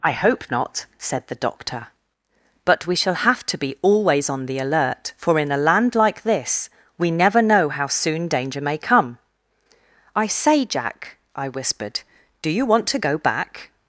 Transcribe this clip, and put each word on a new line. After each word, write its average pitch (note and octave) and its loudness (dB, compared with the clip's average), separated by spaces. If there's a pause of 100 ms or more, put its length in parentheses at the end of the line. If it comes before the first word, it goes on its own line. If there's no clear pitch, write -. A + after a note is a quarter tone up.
"I D#3 0
hope - -2
not," - -6 (100)
said - -6
the B2 -10
doctor; - -6 (760)
"but F3+ 2
we F3+ 0
shall F3+ 0
have - 0
to - -6
be C#3 -6
always F3+ 2
on C3 -6
the C3+ -6
alert, C3+ -2
for E3 2
in D3 0
a C#3 0
land F3+ 4
like A3 2
this - -2 (280)
we E3+ 0
never F#3+ 4
know G#3 4
how C#3 -4
soon D#3+ -2
danger C3+ -2
may D3 -4
come." D3+ 2 (1000)
"I G#3+ -2
say, D4 2
Jack," - -6 (180)
I C#3 -6
whispered, B2 -6 (420)
"do D#3 -2
you G#3 0
want A3 2
to B3 -4
go D3 0
back?" - -4 (160)